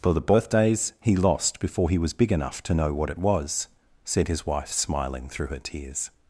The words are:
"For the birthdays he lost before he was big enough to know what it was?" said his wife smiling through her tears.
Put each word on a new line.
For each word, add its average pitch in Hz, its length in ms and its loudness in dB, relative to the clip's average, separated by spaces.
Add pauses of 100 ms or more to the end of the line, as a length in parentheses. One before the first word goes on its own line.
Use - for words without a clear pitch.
"For 87 140 4
the 76 80 2
birthdays 110 800 2
he 110 120 4
lost 90 460 2
before 90 300 0
he 92 80 2
was 82 160 0
big 117 180 2
enough 71 320 -2
to 87 100 0
know 78 200 2
what 73 160 -2
it 73 100 -8
was?" 87 480 -2 (380)
said - 240 0
his 80 180 -4
wife 71 240 -4
smiling 67 580 -4
through 67 220 -8
her 69 120 -10
tears. 69 520 -10 (180)